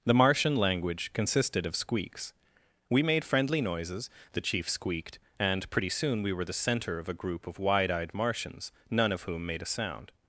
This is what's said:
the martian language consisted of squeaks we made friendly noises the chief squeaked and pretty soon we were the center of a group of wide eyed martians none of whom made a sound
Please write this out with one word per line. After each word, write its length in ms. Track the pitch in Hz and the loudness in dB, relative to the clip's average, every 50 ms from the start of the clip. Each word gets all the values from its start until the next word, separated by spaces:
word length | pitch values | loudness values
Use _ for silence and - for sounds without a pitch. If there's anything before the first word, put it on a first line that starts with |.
| _ | _
the 120 | 120 120 | 6 8
martian 400 | 127 127 135 143 - - 156 147 | 8 8 8 6 4 2 2 4
language 580 | 123 101 95 92 90 85 87 85 85 - - - | 4 4 4 4 2 0 -2 -2 -2 -6 -4 -2
consisted 540 | - 110 - - 135 131 - - 95 85 | -2 -2 2 2 2 0 2 0 -2 -2
of 80 | 85 78 | -2 -4
squeaks 580 | - - - 117 107 - - - - - - _ _ _ _ _ _ _ _ _ _ _ _ | -4 -4 -2 -2 -2 -2 -4 -10 -14 -14 -14 _ _ _ _ _ _ _ _ _ _ _ _
we 140 | 120 135 151 | 2 4 4
made 220 | 160 160 160 156 | 4 2 0 2
friendly 340 | - - 131 135 139 156 156 | 2 2 2 2 2 0 0
noises 500 | 123 95 85 82 85 85 92 104 123 - - - - _ | 0 0 -2 -2 -4 -4 -6 -6 -8 -10 -14 -20 -20 _
the 80 | - - | -6 -4
chief 300 | - - - 92 82 - | -2 -2 -2 -2 -2 -4
squeaked 500 | - - - 123 90 80 - - - - _ _ _ _ | -6 -4 -4 -4 -4 -4 -6 -10 -18 -20 _ _ _ _
and 300 | 104 95 95 95 - - | 0 2 2 0 -2 -2
pretty 200 | - - 98 90 | -2 -2 0 0
soon 320 | - - - 147 123 107 | -4 -2 -2 -2 0 0
we 120 | 101 101 95 | 0 -2 -2
were 120 | 87 90 | -2 -4
the 80 | 85 85 | -4 -4
center 460 | - - 123 120 117 - - 85 82 | -4 -2 0 0 0 -2 -4 -6 -6
of 80 | 82 | -4
a 60 | 90 90 | -6 -8
group 340 | - - 92 87 85 - | -4 -4 -4 -4 -4 -6
of 120 | 90 85 - | -10 -8 -2
wide 300 | 95 98 101 98 95 90 | 2 2 4 4 2 2
eyed 240 | 87 85 85 80 - | 0 -2 -4 -4 -4
martians 580 | 98 113 120 117 - - - - - - - _ _ _ - | -2 -2 -2 -2 -4 -8 -10 -10 -12 -14 -16 _ _ _ -2
none 220 | 117 113 113 107 | 2 2 2 2
of 120 | 98 87 - | 0 -2 -4
whom 220 | - 85 82 85 | -6 -6 -4 -4
made 160 | 85 82 80 | -6 -6 -6
a 40 | - | -6
sound 460 | - - - 110 95 71 55 - - _ _ _ | -8 -6 -6 -4 -6 -6 -10 -12 -18 _ _ _